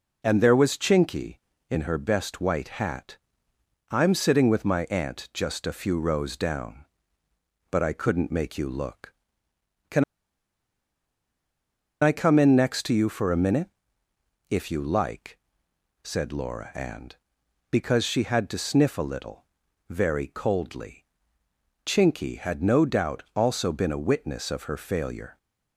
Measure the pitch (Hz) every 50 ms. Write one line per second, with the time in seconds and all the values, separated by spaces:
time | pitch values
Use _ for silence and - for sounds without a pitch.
0 | _ _ _ _ - 113 107 104 107 120 120 131 143 135 - - - - 196 185
1 | 170 - - 76 60 55 - _ _ _ _ _ _ _ - 82 78 82 82 76
2 | 71 - 107 98 - - - - 87 92 87 76 71 - - - 107 90 67 64
3 | _ - - _ _ _ _ _ _ _ _ _ _ _ _ _ _ _ - 117
4 | 156 185 190 - - 170 139 143 131 117 110 107 - 101 92 87 82 - 101 92
5 | 76 67 65 - - - _ - 95 78 - - - 78 76 - - 98 90 82
6 | 78 82 78 73 73 69 - - 92 85 76 69 60 57 58 67 73 _ _ _
7 | _ _ _ _ _ _ _ _ _ _ _ _ _ _ - 87 82 80 76 -
8 | - 123 95 90 80 - - 85 73 - - - 73 67 64 69 69 62 - _
9 | - - _ _ _ _ _ _ _ _ _ _ _ _ _ _ _ _ - 151
10 | 139 _ _ _ _ _ _ _ _ _ _ _ _ _ _ _ _ _ _ _
11 | _ _ _ _ _ _ _ _ _ _ _ _ _ _ _ _ _ _ _ _
12 | 147 151 151 - - 170 151 151 143 143 135 127 127 127 - - - - 123 107
13 | 107 110 - - 113 90 87 85 92 95 104 143 180 _ _ _ _ _ _ _
14 | _ _ _ _ _ _ _ _ _ _ - 90 - - 82 76 71 73 87 107
15 | 87 60 57 - _ - - _ _ _ _ _ _ _ _ _ _ _ _ _
16 | _ - - 95 76 65 71 71 65 62 60 57 55 - - 64 67 60 55 57
17 | 58 65 - _ _ _ _ _ _ _ _ _ _ _ - 117 - - 123 120
18 | 110 - - 135 110 - 120 117 104 - - 95 - - - 143 147 135 - -
19 | 78 69 67 65 - 55 50 _ _ _ _ _ _ _ _ _ _ _ 87 85
20 | 101 82 76 73 69 - _ - - 113 101 90 80 - - 65 57 - - _
21 | _ _ _ _ _ _ _ _ _ _ _ _ _ _ _ _ _ - - 214
22 | 196 165 - - - 65 60 - - 90 87 73 87 101 117 147 165 139 - 104
23 | 87 76 67 - - _ _ 107 113 123 123 - - 92 78 - 95 80 76 73
24 | 73 92 139 - _ 76 67 62 - - 76 67 - - 76 - - - 98 85
25 | 73 64 60 55 55 - - _ _ _ _ _ _ _ _